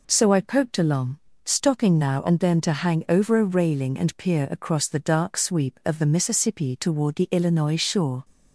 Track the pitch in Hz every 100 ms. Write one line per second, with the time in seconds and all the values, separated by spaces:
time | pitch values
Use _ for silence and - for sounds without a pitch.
0 | - - 214 196 - 262 277 - 160 139
1 | 127 143 - - - - 285 262 214 160
2 | 139 135 - 170 180 165 165 143 175 160
3 | - 175 214 226 202 185 170 143 131 131
4 | 170 - 185 165 139 - - 156 - 151
5 | 160 160 175 - - 175 131 _ - 156
6 | 151 165 - 220 226 - 139 127 185 151
7 | 147 151 180 175 175 165 151 165 - 208
8 | 147 127 - _ _